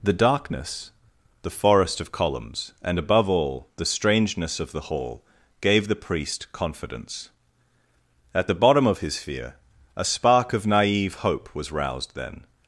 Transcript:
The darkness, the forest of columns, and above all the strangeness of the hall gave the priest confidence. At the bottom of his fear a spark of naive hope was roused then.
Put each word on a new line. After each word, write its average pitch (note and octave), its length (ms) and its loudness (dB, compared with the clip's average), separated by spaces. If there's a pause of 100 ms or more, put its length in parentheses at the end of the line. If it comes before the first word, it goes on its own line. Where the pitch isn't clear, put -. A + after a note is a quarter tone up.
The G2+ 100 2
darkness, - 760 -2 (540)
the F2 80 -6
forest G2 500 4
of E2 100 -10
columns, B1+ 600 -4 (100)
and F2 160 -2
above G2+ 320 2
all C#2+ 460 0
the E2 100 -6
strangeness G#2 720 0
of D#2 120 -6
the - 180 -8
hall B1+ 340 -6 (380)
gave G2+ 260 4
the G#2 80 0
priest - 560 -8
confidence. - 800 -10 (1040)
At F#2 160 0
the F#2+ 80 0
bottom B2+ 320 6
of G2 120 2
his D2+ 200 -6
fear C2 360 -10 (420)
a F2+ 80 -4
spark A#2+ 480 2
of G#2 120 -2
naive G2+ 500 2
hope - 380 -2
was D2+ 200 -8
roused C2+ 420 -6
then. B1+ 300 -12 (220)